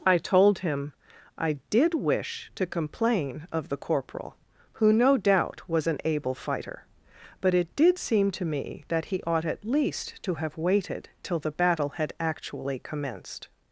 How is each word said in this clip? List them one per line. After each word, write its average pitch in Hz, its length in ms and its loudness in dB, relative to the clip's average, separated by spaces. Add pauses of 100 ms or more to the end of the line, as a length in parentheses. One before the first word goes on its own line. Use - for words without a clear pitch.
I 185 120 6
told 190 420 4
him 147 340 -2 (440)
I 156 220 -2 (100)
did 285 240 4
wish 151 600 -2
to 190 100 -2
complain 156 880 -2
of 160 180 -4
the 139 80 -2
corporal, - 600 -4 (360)
who 214 200 4
no 254 240 4
doubt 185 500 2
was 165 200 0
an 160 180 0
able 147 300 -2
fighter, - 500 -6 (560)
but 185 120 2
it 180 220 0
did 359 240 4
seem 202 340 2
to 185 140 -6
me - 440 -4
that 160 160 0
he - 180 -4
ought 165 220 0
at 165 200 -4
least 254 580 -2
to 175 120 -2
have 156 220 -6
waited 175 520 -2 (140)
till 170 160 -4
the 156 120 -2
battle 165 380 0
had 151 300 -4
actually 139 600 -6
commenced. - 680 -8 (240)